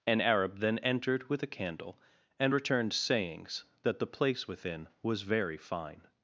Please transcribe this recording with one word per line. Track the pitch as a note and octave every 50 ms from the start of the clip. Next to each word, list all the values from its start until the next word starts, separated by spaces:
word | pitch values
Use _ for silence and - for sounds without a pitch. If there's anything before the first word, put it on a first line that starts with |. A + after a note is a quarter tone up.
| _
An | A#2 A2+ A2+
Arab | F#2+ A#2 A2+ G2+ F#2+ F#2+ F#2+ G2
then | G#2+ A2 A2+ A2+
entered | - B2+ B2+ B2 B2 C3 C3 C3 C3 -
with | C#3+ C#3 C#3+
a |
candle, | - - - G2 F2 E2 D2+ E2+ G2 - _ _ _ _ _ _ _ _ _
and | C3+ C3+
returned | C#3 C#3 C#3 - C#3 B2 A#2 G#2+ -
sayings, | - - - C3 A2+ F#2+ E2+ D#2+ F2 F2 - - - - _ _ _
that | _ A#2+ G#2 -
the | A#2
place | A2 - - D3 C3+ B2+ - -
within | - F#2 - - F#2 E2+ D#2+ D#2+ - _ _
was | - A2+ A2+ F#2+
very | G2 G2 A2 A2+ G2+ E2+ D#2+
fine. | D#2 - - F#2 E2+ D#2+ D2+ D2+ F2+ F2 _ _ _